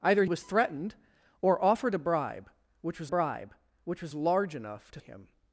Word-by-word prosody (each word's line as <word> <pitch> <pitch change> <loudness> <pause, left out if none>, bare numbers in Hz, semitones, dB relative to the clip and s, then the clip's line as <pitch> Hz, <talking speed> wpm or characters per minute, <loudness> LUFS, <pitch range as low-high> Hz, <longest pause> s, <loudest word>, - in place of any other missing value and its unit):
Either 195 +3 +6
was 175 -3 -2
threatened 200 -3 0 0.5
or 185 0 +4
offered 220 +3 +4
a 190 - +1
bribe 150 - -2 0.3
which 165 +1 -6
was 155 -3 -10
bribe 150 - -2 0.3
which 175 +1 -6
was 160 -3 -10
large 170 +3 +1
enough 105 -5 -12
to - - -16
him." 95 -1 -18
170 Hz, 175 wpm, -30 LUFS, 150-190 Hz, 0.5 s, Either